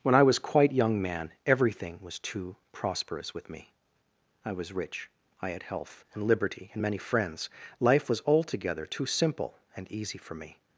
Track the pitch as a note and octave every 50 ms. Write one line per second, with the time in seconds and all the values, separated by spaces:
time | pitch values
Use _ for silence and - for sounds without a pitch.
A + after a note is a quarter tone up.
0 | _ C#3 B2+ C3+ C#3 C3+ B2+ - - - - D3+ C#3+ C#3+ C3+ B2+ A#2 A2+ A2 G#2
1 | F#2 F2+ F2 E2 D#2+ D#2+ - _ _ C#3+ C3+ B2 C3 A2+ G#2 - F#2+ F2 E2+ F2
2 | F#2+ F2 - - - - - G#2 F#2 F2+ F#2 _ _ _ - - - G2+ F2+ -
3 | - - E2+ D2+ - - - E2 _ - E2 D#2 - _ _ _ _ _ _ _
4 | _ _ _ _ _ _ _ _ _ A2+ G2 F2+ F2 F2+ G2 F#2+ E2 - - -
5 | - - _ _ _ _ _ _ - F#2+ E2+ - - - G2+ E2+ D2 - - -
6 | _ _ _ G#2+ G#2 A2 A2+ G2+ G#2 F#2 - - - G2+ - G#2+ G#2 G#2 G#2 F#2
7 | - - - A2+ G2+ E2+ D#2 D#2 - - - - - - - _ B2 A#2 C3+ D3
8 | C#3+ - A#2+ G#2+ - - D3+ D#3+ D#3+ - - G2+ F#2 F2+ E2 D#2 D#2 - - -
9 | C#3 - - - E3 D#3+ C#3+ - F2 - _ _ _ _ _ F#2+ F#2 - G2 G#2+
10 | G#2+ G2 - F#2 - - D#2+ D#2 D#2 D#2+ D#2+ _ _ _ _